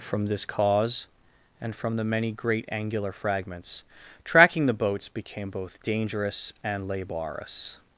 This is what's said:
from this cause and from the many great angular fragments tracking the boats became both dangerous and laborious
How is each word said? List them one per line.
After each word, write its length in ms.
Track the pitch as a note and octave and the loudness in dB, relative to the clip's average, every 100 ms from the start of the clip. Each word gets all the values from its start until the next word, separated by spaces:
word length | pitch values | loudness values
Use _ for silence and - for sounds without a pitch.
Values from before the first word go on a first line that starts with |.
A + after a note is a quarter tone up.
from 260 | - A2 G#2 | -2 -2 0
this 180 | G2+ | -2
cause 640 | - - G2+ G#2 A#2 - - _ _ _ _ _ | -2 2 4 4 2 -2 -8 _ _ _ _ _
and 140 | A#2 | -8
from 220 | - A#2 A2+ | -4 -2 -2
the 60 | |
many 280 | A2 A2+ A2+ | 0 0 0
great 340 | A2 A#2 A2 - | -2 0 0 -2
angular 420 | A2 G#2+ A2 G2+ | -4 -2 -2 -4
fragments 720 | - G#2+ G2 F#2+ F2 - - - - - - | -4 -2 -2 -4 -10 -8 -10 -14 -20 -20 -16
tracking 420 | - E3 F3 E3 | 4 8 8 8
the 80 | C#3 | 2
boats 360 | A2 G#2 G2+ - | 2 0 0 -4
became 400 | A2+ - - G2 | -10 -10 -8 -6
both 320 | F#2+ F#2 - | -6 -8 -6
dangerous 720 | - G#2+ A2 G#2+ G2+ - - - | -2 -2 0 -2 -2 0 -2 -4
and 240 | A2+ G2+ F#2+ | -4 -4 -2
laborious 920 | G2 F#2+ E2 D#2+ - - - - - _ | -4 -4 -4 -4 -6 -8 -6 -6 -8 _